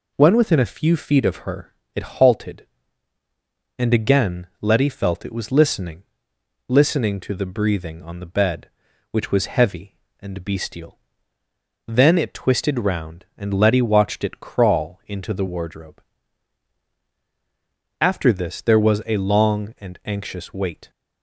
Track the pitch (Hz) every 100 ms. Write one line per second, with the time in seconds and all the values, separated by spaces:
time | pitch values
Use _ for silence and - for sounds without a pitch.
0 | _ - 151 226 226 151 117 - 151 170
1 | - 143 104 - - 87 - _ _ -
2 | - - 131 117 - - _ _ _ _
3 | _ _ _ _ _ _ _ - 123 117
4 | 110 139 101 87 90 _ 107 113 139 -
5 | 95 85 - 117 107 135 151 - 87 80
6 | _ _ _ _ _ _ - 131 147 -
7 | 110 98 - 95 95 92 107 104 85 80
8 | 80 87 85 104 98 78 - _ _ _
9 | _ 110 - 98 - - 117 85 87 _
10 | _ _ 101 92 87 95 - 85 82 _
11 | _ _ _ _ _ _ _ _ - 117
12 | 139 180 117 - - 123 - 131 101 87
13 | 80 85 _ _ 101 98 107 127 117 104
14 | 107 - 95 - - - 113 82 82 90
15 | - 101 92 95 95 87 82 80 78 -
16 | _ _ _ _ _ _ _ _ _ _
17 | _ _ _ _ _ _ _ _ _ _
18 | 170 190 131 92 85 - - 110 107 107
19 | 110 107 98 104 107 104 104 - 95 90
20 | - 101 - 90 - 98 92 - - _
21 | _ _